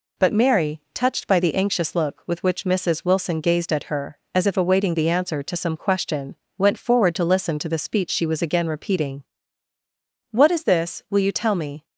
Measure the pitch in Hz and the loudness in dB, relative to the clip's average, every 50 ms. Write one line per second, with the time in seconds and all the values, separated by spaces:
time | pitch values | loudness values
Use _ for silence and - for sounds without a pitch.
0 | _ _ _ _ 190 180 - 208 240 269 247 190 156 151 151 - _ _ _ - | _ _ _ _ 2 2 4 2 2 4 4 2 0 -2 -4 -8 _ _ _ -2
1 | 254 262 - - - - 196 180 170 165 - - 196 202 - - 165 - - 180 | -2 -2 -2 -4 -2 0 2 2 2 2 0 0 -2 -2 -2 -2 -4 -2 0 -2
2 | 156 147 - _ _ - 170 - - - - - - 180 180 185 - 175 165 - | -2 -2 -4 _ _ -6 -6 0 0 -2 -2 -2 -2 -2 -2 0 0 -2 -2 0
3 | _ 175 185 190 - - 165 160 151 170 170 175 170 - 165 147 - - 156 143 | _ 0 0 0 0 -4 -4 0 0 0 0 0 0 -2 -4 -4 -2 -4 -4 -4
4 | 139 156 - _ _ _ - 180 175 196 185 190 175 175 185 190 196 180 165 160 | -4 -8 -12 _ _ _ -2 0 0 2 0 0 2 2 2 2 2 0 0 0
5 | 156 165 170 180 180 - 160 143 139 - 180 - - 170 160 - - - 185 185 | 0 0 0 0 -2 -2 -4 -6 -4 -6 -8 -4 -4 -4 -6 -2 -2 -2 -2 -2
6 | - - 160 143 135 139 160 _ _ _ _ - 190 202 220 - - - 240 247 | -2 -4 -4 -6 -6 -8 -12 _ _ _ _ 0 2 2 2 0 0 2 2 4
7 | 214 180 170 - 175 170 185 190 - - 151 151 - 156 165 156 - - - 208 | 4 2 2 0 2 2 2 0 0 -4 -4 -4 -2 -4 -4 -4 -4 -2 -2 -2
8 | 180 - - - 170 156 160 156 170 156 - 175 170 165 156 151 - - 190 170 | -2 -2 -2 -4 -2 -2 0 -2 0 0 0 0 0 0 -4 -6 -2 -2 0 0
9 | 151 139 135 139 - _ _ _ _ _ _ _ _ _ _ _ _ _ _ _ | 0 -4 -4 -10 -14 _ _ _ _ _ _ _ _ _ _ _ _ _ _ _
10 | _ _ _ _ _ _ - 220 277 311 359 311 - 220 180 165 165 - - - | _ _ _ _ _ _ 4 4 4 4 4 0 2 2 2 2 0 -4 -8 -16
11 | _ _ 196 202 190 196 196 - - 226 202 175 156 147 143 156 _ _ _ | _ _ 0 0 0 0 -2 -2 -2 0 0 0 -2 -4 -8 -10 _ _ _